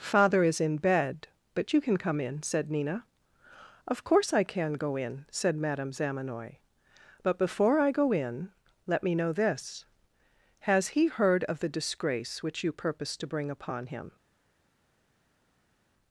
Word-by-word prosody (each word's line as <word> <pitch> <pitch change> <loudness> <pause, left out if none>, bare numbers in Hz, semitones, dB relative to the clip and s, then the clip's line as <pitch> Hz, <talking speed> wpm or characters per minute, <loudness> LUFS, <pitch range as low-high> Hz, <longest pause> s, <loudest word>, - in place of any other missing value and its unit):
"Father 200 -3 +6
is 165 -1 +3
in 155 -2 +1
bed, 165 -2 +2 0.3
but - - -3
you 300 - +6
can 245 -8 +2
come 165 -5 -2
in," 135 +2 -5
said 155 0 -2
Nina. 155 +9 -3 0.8
"Of - - -3
course 390 +4 +4
I 210 - +5
can 170 -5 -3
go 145 -2 -3
in," 135 +2 -6
said 180 -6 0
Madame 140 -3 -3
Zamenoy, 130 -5 -5 0.7
"but 180 -1 +2
before 205 - +3
I 285 -1 +5
go 280 -3 +2
in 150 - -3 0.3
let 170 -2 0
me 175 -3 +1
know 165 -1 +1
this. 215 +5 -2 0.7
Has 190 +2 +2
he 320 +2 +5
heard 190 - +3
of 165 -1 -4
the 170 - -2
disgrace 135 -4 -3
which 160 +2 -4
you 165 -3 0
purpose 150 -2 -4
to 160 - -7
bring 150 -1 -4
upon 125 -3 -7
him?" - - -11
160 Hz, 155 wpm, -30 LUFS, 145-190 Hz, 0.8 s, Father